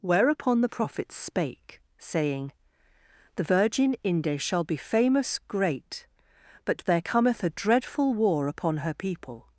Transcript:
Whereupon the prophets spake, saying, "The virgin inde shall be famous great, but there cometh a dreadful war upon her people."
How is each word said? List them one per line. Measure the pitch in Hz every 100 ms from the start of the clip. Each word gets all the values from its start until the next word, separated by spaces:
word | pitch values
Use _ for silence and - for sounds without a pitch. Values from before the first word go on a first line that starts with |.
Whereupon | 185 175 254 311 - 240
the | 240
prophets | - 214 - - -
spake, | - - 143 - - - _ _
saying, | - 170 151 139 139 _ _ _ _ _ _ _ _
"The | -
virgin | 160 185 214 - 262 254
inde | 190 170 151 147
shall | - 180
be | 160 151
famous | - 220 254 269 262 -
great, | - 202 190 131 _ - - _ _ _ _ -
but | - 170
there | - 170
cometh | - 240 247 240
a | 170
dreadful | - 202 247 - - 277
war | 220 220 151 143
upon | - 165 156
her | 156
people." | 151 190 175 - 117 -